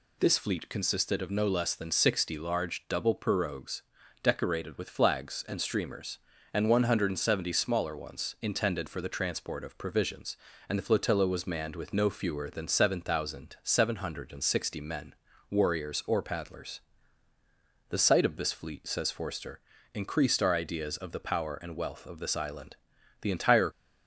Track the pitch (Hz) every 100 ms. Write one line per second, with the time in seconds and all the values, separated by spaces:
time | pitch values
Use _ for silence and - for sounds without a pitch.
0 | _ _ 165 - 104 90 - 104 95 95
1 | - 98 90 101 104 92 85 - 82 -
2 | 131 117 - 78 82 87 90 - _ 90
3 | 104 - - 95 80 67 67 - _ _
4 | - _ 127 - 101 82 80 76 92 -
5 | 113 69 69 - - 98 - 110 82 55
6 | - - _ _ _ 104 110 120 120 110
7 | 101 95 - 101 87 85 - 117 82 73
8 | 71 - - - 110 95 104 85 80 92
9 | 90 - 90 85 - 73 73 - 95 107
10 | 98 76 - - - - - 104 - 110
11 | - 101 95 92 90 82 78 82 78 98
12 | 104 - 90 73 71 82 80 - 104 92
13 | - 82 76 71 - - - - 113 104
14 | 92 76 67 71 - - - 76 76 78
15 | 76 - _ - _ 101 95 82 73 73
16 | - 110 - 85 78 - - - _ _
17 | _ _ _ _ _ _ _ _ _ 95
18 | - 151 107 76 - - 80 76 - -
19 | 78 - 80 - 67 65 _ - _ 104
20 | 98 - 131 - 98 87 82 82 76 -
21 | 90 82 - 90 78 73 85 82 78 76
22 | - 82 85 82 76 73 71 - _ _
23 | _ _ 104 90 - 120 87 - _ _